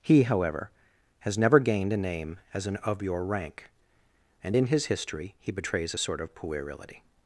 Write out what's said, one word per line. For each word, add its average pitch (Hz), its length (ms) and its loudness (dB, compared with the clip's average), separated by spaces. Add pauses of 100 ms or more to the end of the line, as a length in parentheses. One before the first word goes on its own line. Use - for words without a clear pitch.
He, 151 220 8
however, 90 480 0 (480)
has 104 180 -4
never 117 220 8
gained 104 340 2
a 110 40 0
name 85 420 -4 (140)
as 98 120 -6
an 98 120 -4
of 101 260 -4
your 90 200 -2
rank; 92 460 -6 (720)
and 101 140 0
in 127 120 4
his 143 200 0
history 90 540 -6
he - 100 -6
betrays 90 420 -4
a - 60 -6
sort 76 240 -4
of - 140 -10
puerility. 71 680 -10 (240)